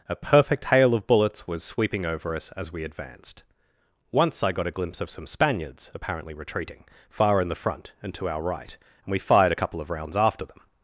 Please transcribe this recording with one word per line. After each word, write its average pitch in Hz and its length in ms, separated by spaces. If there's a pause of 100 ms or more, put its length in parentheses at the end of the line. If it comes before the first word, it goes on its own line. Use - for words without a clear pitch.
A - 60
perfect - 500
hail 131 280
of 110 140
bullets 107 400
was 85 160
sweeping 104 420
over 82 300
us - 220
as 85 140
we 85 120
advanced. - 600 (680)
Once 147 320
I 98 80
got 90 160
a 87 40
glimpse 87 280
of 85 100
some 82 160
Spaniards, 85 680
apparently 80 400
retreating, 76 500 (260)
far 104 300
in 90 80
the 85 80
front, - 380 (100)
and 101 120
to 95 120
our 78 140
right, 82 360 (280)
and 98 60
we 95 80
fired 98 320
a 85 40
couple 85 260
of 78 100
rounds 80 260
after 107 300
them. - 160 (220)